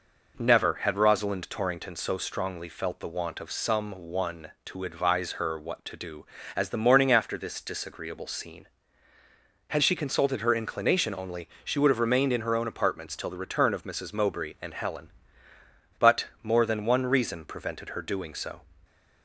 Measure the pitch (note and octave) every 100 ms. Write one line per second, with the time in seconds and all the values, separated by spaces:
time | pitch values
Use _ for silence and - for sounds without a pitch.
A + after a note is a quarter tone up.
0 | _ _ _ - A#2+ A#2 F#2 D#2+ G#2 G2
1 | G#2+ G#2 G2+ G2 - - F#2+ E2+ - E2+
2 | - F#2+ - - F#2+ F2 F2 - F#2+ F2+
3 | F2 E2+ E2+ D#2+ E2 - - A2 G#2 F#2
4 | E2+ F2+ F2+ E2+ D#2 - - F#2 F#2 E2
5 | F2 F2+ F2+ - E2+ D#2+ D#2 - - E2
6 | F2 D2+ - - - - G2 A2 A2+ C3
7 | C3+ A#2 - F#2+ F2+ - - F2 - -
8 | E2 E2 - - F2 E2 - _ _ _
9 | _ _ _ _ _ _ _ D3+ - F3+
10 | C#3+ - C#3 A#2+ A#2 A2+ A2 - G#2 F3+
11 | - F#2 F#2 F2 E2+ - - C#3+ C#3+ A2+
12 | A#2 B2+ C#3 B2 A2+ A2+ A#2 - G2 E2
13 | E2 - F#2 F2 F#2 - B2+ G2 G2 -
14 | F#2 G#2 G#2 F2 D#2 - F2 - G#2 D#2+
15 | E2 - _ _ - - - _ _ _
16 | A2+ - - _ A2 A#2+ A2 G#2+ G#2+ B2+
17 | B2+ C3+ A#2+ E2+ D#2+ F2 F2+ D#2+ - -
18 | D#2+ G2 E2 - D#2+ - - - _ _
19 | _ _